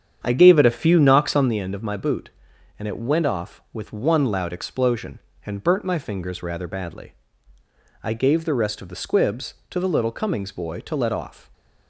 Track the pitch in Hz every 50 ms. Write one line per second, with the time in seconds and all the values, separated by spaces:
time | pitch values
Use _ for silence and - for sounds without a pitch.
0 | _ _ _ _ - 120 123 135 175 180 170 151 131 120 117 - - 165 175 170
1 | 147 135 135 143 143 - - 147 135 123 113 104 95 95 98 98 113 107 104 98
2 | - 151 127 - - - _ _ _ _ _ _ - _ _ - 107 104 92 -
3 | 117 123 147 170 165 135 101 87 87 - - - _ _ - 113 104 - - 104
4 | 117 151 165 151 143 120 101 95 90 87 87 87 - - _ 123 127 123 120 110
5 | - 78 69 - _ _ _ _ _ 110 104 101 - 170 185 214 - 185 180 147
6 | - - 101 95 87 92 90 - - 85 85 85 90 87 - 95 92 85 76 -
7 | - 87 _ _ _ _ _ _ _ _ - _ _ _ _ _ _ _ _ _
8 | - 107 113 113 131 139 151 165 160 165 143 120 107 104 - - 101 92 - -
9 | - - - 202 151 110 101 127 - - - _ _ _ - 180 180 190 165 127
10 | 113 117 - - 214 214 165 104 98 95 - - 87 80 80 101 - - 156 143
11 | 123 113 107 87 - - - - - _ _ _ _ _ _ _ _